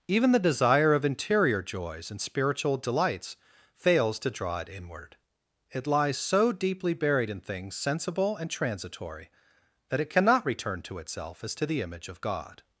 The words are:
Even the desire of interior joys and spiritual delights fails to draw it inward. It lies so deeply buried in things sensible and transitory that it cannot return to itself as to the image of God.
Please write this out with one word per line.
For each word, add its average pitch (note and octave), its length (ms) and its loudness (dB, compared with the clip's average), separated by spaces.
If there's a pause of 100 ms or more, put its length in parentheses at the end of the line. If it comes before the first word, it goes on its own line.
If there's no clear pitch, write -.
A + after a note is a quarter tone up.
Even A3+ 240 4
the B3 80 6
desire D3 540 6
of C#3+ 120 2
interior C#3+ 560 2
joys E2+ 500 -8
and G#2 80 -10
spiritual C#3 580 -2
delights B2 600 -2 (360)
fails B2+ 460 2
to C3+ 100 -2
draw F2+ 300 -4
it E2 100 -8
inward. F2 480 -14 (540)
It C3 160 -6
lies D3 300 2
so G#3+ 340 2
deeply F#3+ 420 -2
buried C#3 360 2
in G2+ 100 -6
things F#2+ 360 -8
sensible F3 600 -2
and E3 140 -8
transitory F2+ 800 -6 (600)
that C3+ 100 0
it D3 100 -2
cannot - 360 4
return G#2 380 -4
to F#2 160 -10
itself E2 440 -10
as A2 120 -8
to D#3 100 -2
the D3 160 -2
image E2+ 280 -8
of F2+ 120 -14
God. F2+ 420 -6 (160)